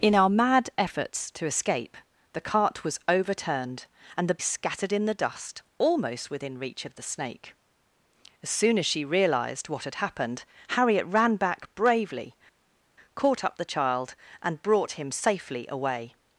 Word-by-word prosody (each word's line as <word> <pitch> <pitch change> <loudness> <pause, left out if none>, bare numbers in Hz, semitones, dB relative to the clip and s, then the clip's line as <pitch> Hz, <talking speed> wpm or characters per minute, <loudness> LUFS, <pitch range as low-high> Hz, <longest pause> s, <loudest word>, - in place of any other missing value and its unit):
In 210 -1 +7
our 190 -1 +7
mad 245 +4 +5
efforts - - -2
to - - -7
escape, - - 0 0.4
the - - -5
cart 210 -1 +1
was 155 -3 -3
overturned 170 -9 0 0.3
and 175 0 +1
the 180 -5 0
scattered 195 +7 -1
in 205 +1 +2
the 215 - +1
dust 195 - -5 0.2
almost 240 - +1
within 140 -2 -7
reach 130 -1 -7
of - - -13
the - - -17
snake. - - -7 0.9
As - - -6
soon 225 +2 +4
as 175 -7 +2
she 155 -2 +1
realized 155 - +1
what - - -5
had - - -7
happened, 120 +1 -4 0.2
Harriet 240 -5 +4
ran 220 +4 +4
back 190 -3 -2
bravely, 225 0 +2 0.8
caught 270 -7 +2
up 190 - -2
the 175 - -5
child 130 -1 -1 0.3
and 165 -4 -4
brought 210 -4 +2
him 140 -3 -7
safely 140 - -1
away. 130 -4 -4
185 Hz, 155 wpm, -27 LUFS, 135-215 Hz, 0.9 s, In